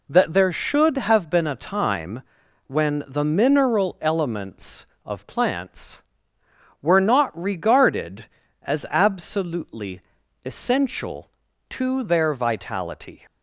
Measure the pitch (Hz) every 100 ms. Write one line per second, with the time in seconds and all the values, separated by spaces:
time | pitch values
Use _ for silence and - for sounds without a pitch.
0 | - 156 156 165 190 165 - 294 320 254
1 | 190 220 156 175 160 131 - 202 143 95
2 | 80 117 _ _ _ _ _ 139 151 147
3 | - 139 151 160 247 285 262 220 190 -
4 | 156 165 139 107 98 - - - - _
5 | - 101 - - 233 90 92 - - -
6 | _ _ _ _ _ _ _ _ 143 190
7 | 196 262 269 165 185 180 185 262 233 107
8 | 82 101 - _ _ _ - 147 - 156
9 | 202 190 - 202 180 165 - 110 101 90
10 | _ _ _ _ 131 - - 262 277 -
11 | 98 73 - _ _ _ _ - 254 262
12 | 202 170 160 131 120 110 - 104 87 80
13 | - 80 _ _